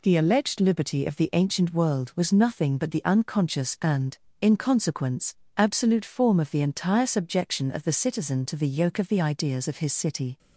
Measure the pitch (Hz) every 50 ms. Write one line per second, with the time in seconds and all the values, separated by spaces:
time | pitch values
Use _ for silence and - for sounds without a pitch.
0 | - 202 175 160 156 165 220 277 294 - - - 190 190 180 - 147 - - 139
1 | 139 - 147 - 165 - - 175 185 190 - - 180 170 165 165 170 160 143 131
2 | 127 - _ 175 175 - 196 196 226 240 - - 160 139 139 131 165 160 160 160
3 | - 170 190 220 226 - - 214 180 160 - 147 131 - - _ - 160 147 135
4 | 131 131 - _ _ - _ _ - 214 214 - - 254 269 233 - 180 147 -
5 | 139 127 127 156 - - - _ - - _ - 208 214 - - - 226 226 226
6 | 202 - - - 254 233 202 175 156 - - 147 143 143 139 - - 180 196 233
7 | 262 247 - 214 170 - - 185 180 _ - - 135 135 - 156 - 165 147 -
8 | - 254 - 233 156 139 135 131 131 - - 147 151 139 135 147 170 175 - -
9 | 196 - 214 190 165 151 147 - 160 143 131 131 - - 147 - 160 143 - -
10 | - 160 - - 135 127 127 _ _ _ _